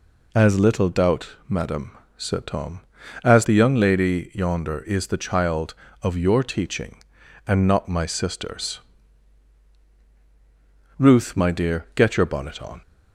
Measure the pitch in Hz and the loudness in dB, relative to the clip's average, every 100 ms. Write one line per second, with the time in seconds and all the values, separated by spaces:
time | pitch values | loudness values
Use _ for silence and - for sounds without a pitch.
0 | _ _ _ 113 107 98 104 - 95 85 | _ _ _ 2 4 6 2 2 0 2
1 | 90 78 - - - 92 80 76 67 - | 2 0 -6 -20 -6 -6 -4 -6 -10 -18
2 | _ _ - - - 76 73 90 _ _ | _ _ -8 -8 -6 -10 -10 -14 _ _
3 | - - 127 117 113 104 123 131 101 95 | -20 -4 4 4 6 4 4 4 2 2
4 | 92 90 - - 90 87 80 76 - 98 | 0 -2 -6 -6 -4 -4 -6 -8 -4 -6
5 | - 95 - 92 87 80 80 - - - | -4 -8 -4 -2 0 -2 -6 -12 -20 -8
6 | 98 90 90 117 127 - 87 - 64 - | -6 -2 0 0 0 -6 -6 -8 -12 -16
7 | _ _ - - - 98 95 98 - 85 | _ _ -20 -16 -2 2 2 2 0 -4
8 | 80 - 90 - - - - - _ _ | -4 -4 -6 -6 -12 -10 -12 -12 _ _
9 | _ _ _ _ _ _ _ _ _ _ | _ _ _ _ _ _ _ _ _ _
10 | _ _ _ _ _ _ _ _ _ - | _ _ _ _ _ _ _ _ _ 2
11 | 135 123 - - 87 87 85 82 - - | 6 6 4 -2 0 0 -2 -4 -6 0
12 | 110 - 87 71 69 - - - _ _ | 2 2 -2 -2 -8 -14 -16 -18 _ _
13 | _ | _